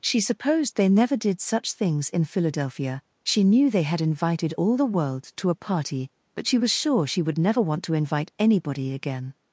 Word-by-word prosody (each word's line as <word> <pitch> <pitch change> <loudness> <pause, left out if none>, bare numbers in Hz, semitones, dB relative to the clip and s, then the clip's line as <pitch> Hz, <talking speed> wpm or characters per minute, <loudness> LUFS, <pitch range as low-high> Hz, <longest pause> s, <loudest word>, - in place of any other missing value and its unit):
She 245 - +2
supposed 275 +7 0
they 200 -2 +4
never 235 +7 +5
did 205 -7 -1
such 225 +2 -2
things 150 -9 -1
in 170 -2 0
Philadelphia; 140 -5 -3 0.2
she 210 - +3
knew 240 +9 +6
they 200 -8 +1
had 165 +2 -2
invited 160 +1 -1
all 220 +10 +1
the 285 - +3
world 150 - -3
to 185 - -2
a 175 - +1
party, 145 -8 -4 0.3
but - - -8
she 255 - +4
was 240 -1 +2
sure 260 - +2
she 160 +6 -1
would 160 -1 -2
never 215 +9 +2
want 155 -4 -2
to 160 - -2
invite 150 0 -2
anybody 150 -11 +1
again. 135 -1 -7
170 Hz, 200 wpm, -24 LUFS, 150-220 Hz, 0.3 s, knew